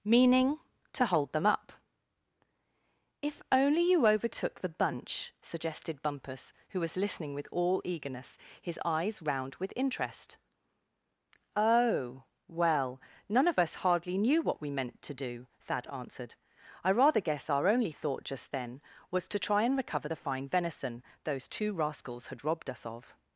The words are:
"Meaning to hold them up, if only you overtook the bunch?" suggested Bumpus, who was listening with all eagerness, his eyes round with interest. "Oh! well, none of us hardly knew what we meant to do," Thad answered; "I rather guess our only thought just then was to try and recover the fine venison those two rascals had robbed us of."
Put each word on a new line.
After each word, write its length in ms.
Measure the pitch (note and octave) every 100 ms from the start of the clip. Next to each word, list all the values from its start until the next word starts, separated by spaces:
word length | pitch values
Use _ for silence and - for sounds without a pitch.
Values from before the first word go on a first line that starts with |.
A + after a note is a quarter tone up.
"Meaning 560 | G3+ A#3+ B3+ B3+ C4 D#4 _ _ _
to 120 | -
hold 260 | A#3 E3 C#3+
them 140 | D#3
up, 280 | F#3+ - - - _ _ _ _ _ _ _ _ _ _ _ _ _ _
if 220 | D4 - -
only 320 | C4 C#4 D#4
you 240 | F4 F4+ A3+
overtook 540 | G#3+ A3+ - F3+ -
the 100 | F3
bunch?" 640 | - F3+ - - - - _
suggested 600 | - D#3+ D#3+ D3+ - D3
Bumpus, 520 | D3+ C#3+ - C3 - _ _
who 100 | F#3
was 160 | E3+ F3+
listening 380 | G3 - D3+
with 160 | C#3+ -
all 300 | F3 F3 F#3
eagerness, 540 | F3 E3+ C#3 B2+ - - - -
his 180 | - D#3+ E3+
eyes 360 | D#3+ F#3 G#3+
round 340 | D3+ C3+ C3 -
with 180 | F#3+ -
interest. 640 | C4+ - A#2+ - - - _ _ _ _ _ _ _ _ _ - _
"Oh! 680 | G#3 A3 A#3 A#3+ E3+ B2 C3 - _ -
well, 540 | E3 E3+ D3+ C3 C3 - - -
none 180 | A3 E4
of 120 | -
us 260 | E3+ -
hardly 340 | F#3 F3 F3+ F#3+
knew 240 | A3 D#4
what 200 | A3+ -
we 80 | D3
meant 320 | C#3 B2 -
to 120 | -
do," 340 | C#3 C3 A#2+ B2 _
Thad 260 | - C3+ -
answered; 480 | C#3 B2 - B2 - _ _ - -
"I 100 | F3+
rather 280 | G3+ C#4+ A#3
guess 300 | E3 D3 -
our 180 | C#3+ E3
only 240 | B3 G3+
thought 320 | - D3+ C3+
just 280 | - C3+ -
then 280 | C3+ A#2+ C3+ - - _
was 160 | F#3 -
to 120 | G3+
try 240 | - G#3
and 120 | A#3 C4+
recover 320 | - D3
the 180 | D3 D#3
fine 240 | D3 C3 C#3
venison 560 | F3+ E3+ - B2+ A#2+ - -
those 240 | - C3+ -
two 260 | - G#3+
rascals 540 | F#3 D#3 D3+ - A#2+ -
had 180 | B2
robbed 240 | D3 E3 -
us 160 | B2
of." 300 | A#2 A#2 - - _